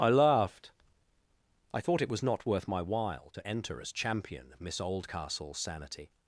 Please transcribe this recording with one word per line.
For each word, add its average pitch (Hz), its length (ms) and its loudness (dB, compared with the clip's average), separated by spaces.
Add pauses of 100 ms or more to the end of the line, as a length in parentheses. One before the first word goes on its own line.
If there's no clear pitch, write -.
I 113 80 6
laughed. 131 600 6 (1040)
I 117 40 0
thought 165 240 2
it 127 80 0
was 117 140 -2
not 123 240 0
worth 101 220 0
my 92 120 0
while 92 500 -4
to - 180 -12
enter 104 340 -4
as 65 120 -10
champion 82 600 -4
of - 80 -20
Miss 85 200 -6
Oldcastle's 85 800 -6
sanity. 76 500 -10 (180)